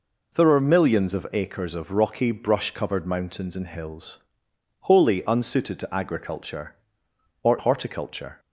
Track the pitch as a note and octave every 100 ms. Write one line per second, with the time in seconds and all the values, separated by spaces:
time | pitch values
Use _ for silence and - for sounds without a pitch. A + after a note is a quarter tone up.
0 | _ _ _ - E3 C#3+ C#3 F3 D3+ A2
1 | F#2+ F#2 - G#2 F#2+ - F2+ E2+ D#2+ G2
2 | G#2+ - A#2+ G#2+ G2 G#2 - - G2+ G2
3 | E2+ F2+ F2+ - F#2 F#2 F2+ E2+ D#2+ D#2
4 | - - _ _ _ _ _ _ - F#3+
5 | C#3 F#2 - A#2+ A#2+ C#3 - F#2 - F#2+
6 | F#2+ D#2+ - D#2 - D#2 D2 _ _ _
7 | _ _ _ _ A#2+ A#2 A#2 C#3+ - -
8 | C#2+ - C2+ - _